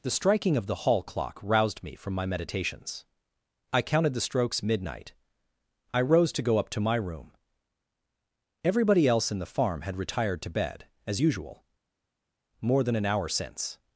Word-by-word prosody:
The 130 - -3
striking 195 - +3
of 115 - -2
the - - -4
hall - - +3
clock - - -7
roused 110 -1 +2
me - - -10
from 100 -1 -7
my 95 0 -2
meditations. 90 -4 -4 0.7
I - - +3
counted 155 -3 +2
the 120 - -2
strokes 125 -5 0
midnight! 100 -7 -3 0.8
I 125 - +3
rose 165 +5 +5
to - - -1
go 115 -3 +3
up 105 - -1
to 115 - -4
my 110 +2 +2
room. 85 - -6 1.3
Everybody 200 - +5
else 115 -3 +3
in 105 - -2
the 90 - -8
farm - - 0
had 95 -1 -7
retired 95 -2 -2
to - - -7
bed, - - -4 0.2
as 105 +4 -2
usual, 160 -1 -1 1.0
more 130 +4 +3
than 120 -1 0
an 105 - -1
hour 100 -4 0
since. - - -3
115 Hz, 170 wpm, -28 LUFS, 100-135 Hz, 1.3 s, rose